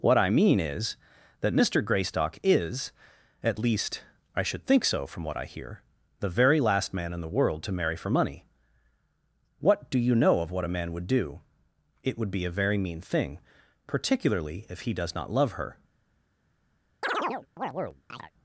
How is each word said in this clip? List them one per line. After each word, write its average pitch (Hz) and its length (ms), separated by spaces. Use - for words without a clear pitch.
"What 120 160
I 95 140
mean 143 280
is 78 380
that 107 120
Mister 156 280
Greystock 98 640
is, 127 480
at 107 160
least, 113 460
I 95 100
should - 220
think 269 200
so 71 200
from 82 200
what 78 100
I 64 80
hear, 71 380
the 101 80
very 127 320
last 98 320
man 85 180
in 87 80
the 82 160
world 92 280
to 98 100
marry 82 240
for - 120
money." 117 360
"What 202 300
do 131 100
you 120 160
know 117 260
of 82 100
what 90 160
a 90 100
man 85 160
would 87 140
do?" 95 340
"It 127 160
would 104 120
be 90 140
a 87 160
very 101 160
mean 90 240
thing; 92 400
particularly 101 800
if 92 120
he 117 120
does 87 220
not 82 180
love 131 200
her." - 260